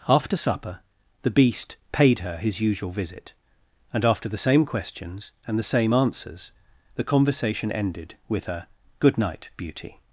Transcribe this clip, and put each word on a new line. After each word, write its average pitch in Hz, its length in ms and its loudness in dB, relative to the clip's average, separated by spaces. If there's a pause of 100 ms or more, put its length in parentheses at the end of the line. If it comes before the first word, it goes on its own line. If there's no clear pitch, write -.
After 147 280 4
supper, 104 460 -4 (440)
the 120 80 2
Beast 127 440 2 (160)
paid 135 280 4
her 87 180 -8
his 104 240 -2
usual 104 300 0
visit, 92 420 -8 (600)
and 113 120 0
after 113 240 2
the 101 80 -4
same 143 280 4
questions 95 680 -8 (140)
and 110 140 -2
the 113 40 -2
same 113 300 2
answers, 123 600 -2 (420)
the 117 80 -4
conversation 135 680 0
ended 87 440 -4 (140)
with 107 180 -2
a 85 200 -8 (320)
"Good 143 180 6
night, 95 400 -4
Beauty." - 420 -12 (140)